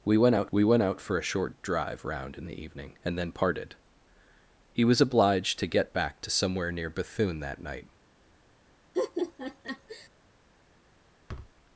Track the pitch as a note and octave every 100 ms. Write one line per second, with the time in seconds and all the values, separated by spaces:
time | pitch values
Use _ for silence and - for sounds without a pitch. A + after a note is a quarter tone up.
0 | G#2 A2 B2 A2 G2 G2+ G#2 A#2 F#2+ F#2
1 | - F2+ - G2 D#2 - - E2 D2 -
2 | - D2+ C2+ - F2 - D#2 - C#2+ -
3 | - F2 E2+ - F#2 E2 - - _ _
4 | _ _ _ _ _ _ _ - A#2 A#2+
5 | B2+ A#2+ G2+ G2 F#2+ - F#2 G#2 - F2+
6 | D2+ - - - F#2+ F#2 F2 F2 E2 D#2+
7 | - - G2+ D#2 C#2+ - D#2 C2 - _
8 | _ _ _ _ _ _ _ _ _ -
9 | A#4 - F4 - C4 - - - _ A4
10 | - _ _ _ _ _ _ _ _ _
11 | _ _ _ - - _ _